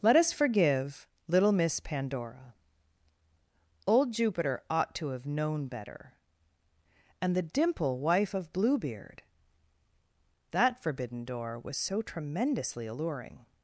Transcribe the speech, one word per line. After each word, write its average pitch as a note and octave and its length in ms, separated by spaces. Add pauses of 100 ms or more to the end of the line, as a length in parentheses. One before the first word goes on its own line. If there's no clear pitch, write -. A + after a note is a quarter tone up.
Let A3+ 120
us E4 160
forgive D3+ 760 (200)
little F#3 240
Miss E3+ 280
Pandora. C3 760 (1300)
Old B3 260
Jupiter F3 580
ought - 260
to D3+ 140
have B2+ 160
known D3+ 420
better. A#2+ 460 (1080)
And F3+ 140
the F3+ 60
dimple E3 580
wife F3+ 340
of F3+ 200
Bluebeard! F#3 720 (1300)
That A#3+ 300
forbidden B2 440
door A#2 340
was C3+ 160
so G3+ 260
tremendously D#3+ 840
alluring! C3 580 (200)